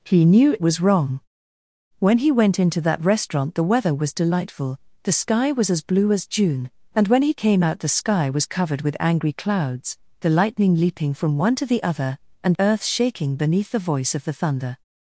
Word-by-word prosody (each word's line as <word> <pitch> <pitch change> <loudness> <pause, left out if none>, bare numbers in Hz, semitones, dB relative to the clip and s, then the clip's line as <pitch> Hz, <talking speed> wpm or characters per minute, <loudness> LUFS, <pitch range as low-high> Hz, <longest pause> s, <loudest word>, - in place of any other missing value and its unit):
He 175 -5 +4
knew 230 - +7
it 175 - -4
was 165 0 +1
wrong. 160 -9 +2 0.8
When 205 +5 +4
he 305 +5 +3
went 215 -8 +3
into 175 -2 +1
that 160 0 -1
restaurant 170 -7 0
the 165 - 0
weather 205 -2 +1
was 145 +1 -3
delightful, 170 -6 -3 0.2
the 195 - -1
sky 235 - +1
was 230 -8 0
as 175 -4 0
blue 195 +6 +1
as 195 -4 -1
June, 140 -12 -1 0.2
and 215 -2 +3
when 255 +3 +5
he 300 +2 +1
came 215 -8 +2
out 160 -1 -1
the 155 - -4
sky 175 -4 +1
was 145 +1 -1
covered 155 -6 -3
with 145 -1 -3
angry 160 -2 0
clouds, 145 -10 -4 0.2
the 170 - 0
lightning 190 +2 +2
leaping 165 -4 -1
from 150 0 -2
one 225 - +2
to 285 - -2
the 245 -4 -1
other, 135 -6 -3 0.3
and 180 -2 +2
earth 210 +2 +2
shaking 195 - -1
beneath 170 +8 -1
the 225 -7 -4
voice 135 -5 -1
of 150 -3 -6
the 155 - -4
thunder. 135 -4 -4
175 Hz, 205 wpm, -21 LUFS, 150-210 Hz, 0.8 s, knew